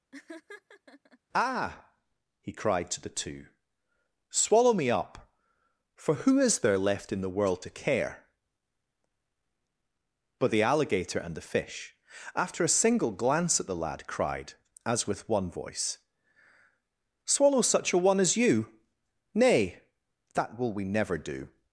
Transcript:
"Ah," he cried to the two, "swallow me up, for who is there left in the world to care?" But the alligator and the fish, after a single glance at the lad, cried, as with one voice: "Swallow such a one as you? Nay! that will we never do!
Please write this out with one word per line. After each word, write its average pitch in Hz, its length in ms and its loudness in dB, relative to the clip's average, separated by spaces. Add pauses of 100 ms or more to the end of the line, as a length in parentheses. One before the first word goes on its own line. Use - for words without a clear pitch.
(1300)
"Ah," 202 560 -2 (520)
he 104 100 -12
cried 90 400 -2
to - 100 -8
the 87 80 -10
two, 71 380 -10 (840)
"swallow 240 440 4
me 143 160 2
up, - 440 -4 (600)
for 156 200 0
who 269 240 2
is 247 200 2
there 98 180 4
left 101 340 0
in 98 100 -2
the 95 140 -6
world 98 280 0
to - 80 -12
care?" - 580 -4 (2000)
But 113 120 2
the 107 120 4
alligator 113 560 0
and 82 160 -6
the - 140 -12
fish, - 460 -6 (400)
after - 280 -4
a 156 120 2
single 220 360 2
glance 139 500 0
at - 60 -6
the 95 80 -4
lad, 78 320 -6
cried, 71 460 -6 (320)
as 117 220 -2
with - 220 -6
one 98 220 0
voice: - 480 -8 (1300)
"Swallow 277 360 4
such - 320 0
a 185 40 2
one 190 220 4
as 185 180 2
you? 160 420 0 (560)
Nay! 190 480 2 (500)
that 131 240 -4
will 120 160 -2
we 101 120 -4
never 95 340 0
do! 67 300 -10 (240)